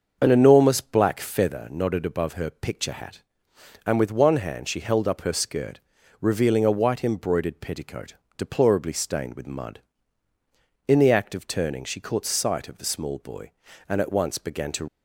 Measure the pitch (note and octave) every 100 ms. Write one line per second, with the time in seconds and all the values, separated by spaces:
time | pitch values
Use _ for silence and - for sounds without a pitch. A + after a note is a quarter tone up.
0 | _ _ C3 B2 C3+ C#3 C3+ B2+ - A2
1 | G2 - - - F2+ C2 A1+ D2+ F#2 F2
2 | E2 E2+ E2 F2+ D#2 _ - - - -
3 | G1+ - _ _ _ _ - - - A2+
4 | G#2 A2 D3 D#3 F#2 B1+ - E2 D2+ A2+
5 | G2+ F#2 F2 D#2+ - D#2 A#1 G1+ _ _
6 | _ _ A2 G#2+ A#2+ A2 G#2+ G#2 A#2 B2
7 | B2 G#2+ F#2 F2 E2 D#2 - E2 D2 C2
8 | G1+ _ _ - - - B2 F#2+ D#2+ D#2
9 | - D#2+ B1+ B1 B1+ C2+ A#1 - _ _
10 | _ _ _ _ _ _ _ _ - C#3+
11 | C3+ A2 - G2 - - D#2+ C2 C2 G2
12 | - A#2 - - A#2 E2 - - - -
13 | D2+ C#2 - G#1 - _ _ - - G2
14 | - G2 E2 - - D2+ D2 - D#2 _